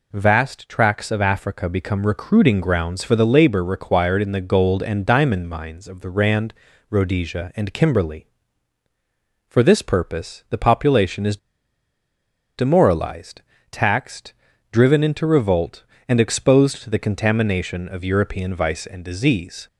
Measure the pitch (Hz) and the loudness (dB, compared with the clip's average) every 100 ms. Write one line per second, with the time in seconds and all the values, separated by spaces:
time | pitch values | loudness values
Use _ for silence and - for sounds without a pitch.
0 | _ 104 101 110 135 - - - 110 104 | _ 0 2 2 0 -10 -12 0 0 0
1 | - 107 98 98 101 - 87 90 - 98 | -6 -2 0 -2 -6 -6 -4 -4 -2 -2
2 | 104 - - 220 165 101 90 87 82 92 | -2 -4 2 4 4 2 0 -2 -2 -8
3 | - 113 113 135 160 101 87 95 - 90 | -2 0 4 4 4 2 -4 -6 -2 0
4 | 87 95 101 98 92 98 92 95 - 104 | 2 -2 -2 -6 0 2 2 0 -4 -4
5 | 95 123 151 95 85 80 80 82 92 95 | 0 0 2 -2 -6 -10 -12 -16 -18 -14
6 | 95 92 104 107 110 - _ _ _ 104 | -6 0 0 0 -4 -12 _ _ _ -2
7 | 92 92 85 87 85 - 101 - 160 113 | 0 -2 -4 -8 -8 -8 -8 0 0 2
8 | 82 78 _ _ _ _ _ _ _ _ | -2 -8 _ _ _ _ _ _ _ _
9 | _ _ _ _ _ 127 123 208 - 95 | _ _ _ _ _ 2 4 2 2 -2
10 | 85 82 - - _ 98 123 117 147 127 | -2 -8 -10 -18 _ -2 2 2 2 2
11 | 95 - 104 104 _ _ _ _ _ _ | 0 -2 -4 -4 _ _ _ _ _ _
12 | _ _ _ _ _ - 127 175 123 82 | _ _ _ _ _ -4 2 4 4 2
13 | 78 82 - - _ _ _ - 107 113 | -4 -10 -18 -20 _ _ _ -2 0 0
14 | - - - _ _ _ _ 113 127 151 | -4 -20 -20 _ _ _ _ 2 4 4
15 | 151 147 160 156 98 87 85 - _ _ | 2 -2 0 2 2 0 0 -10 _ _
16 | - 120 113 - - 135 139 - - 107 | -2 0 0 0 4 6 4 -2 -6 -4
17 | 110 98 107 110 107 92 87 90 90 95 | -4 0 0 2 0 -2 -4 -8 -8 -8
18 | 92 98 101 95 92 87 80 80 - 92 | -2 0 0 -4 -6 -4 -4 -4 -10 -14
19 | 87 90 139 104 87 - - | -12 -2 0 0 -6 -18 -20